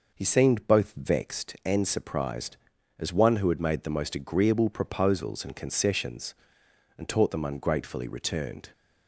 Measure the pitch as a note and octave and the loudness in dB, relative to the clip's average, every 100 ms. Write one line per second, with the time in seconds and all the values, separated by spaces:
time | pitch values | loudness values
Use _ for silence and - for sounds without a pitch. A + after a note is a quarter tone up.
0 | _ _ G2 C3 C3 A2+ - G#2+ G2 - | _ _ 0 4 6 4 4 4 4 -8
1 | C#2 D2 - - - - - G2+ G2 - | 0 0 0 -12 -12 -8 0 0 0 -4
2 | - D2+ C2+ A#1 - - _ _ _ - | -4 -4 -4 -6 -10 -14 _ _ _ -8
3 | E2 F2 A2+ A2 F#2+ D2+ D#2+ D2+ D#2 D2+ | -2 4 6 6 2 0 0 -2 -2 -4
4 | D2 D2 C#2 E2+ G#2+ A2 A2 - - - | -4 -8 -2 2 2 4 0 -2 -6 0
5 | G2 F#2 A#1 G#1+ - - C#2 - G2+ G2 | 2 2 -4 -8 -12 -10 -6 -2 0 -2
6 | B1 A#1 - - _ _ _ _ _ - | -6 -10 -14 -16 _ _ _ _ _ -14
7 | D#2 G#2+ G#2 E2 D2 C#2 E2 D#2 - C2+ | -4 2 2 2 -4 -4 -2 -2 -4 -8
8 | B1 A#1 - E2 C2 G1+ - _ _ _ | -8 -6 -6 -4 -6 -10 -16 _ _ _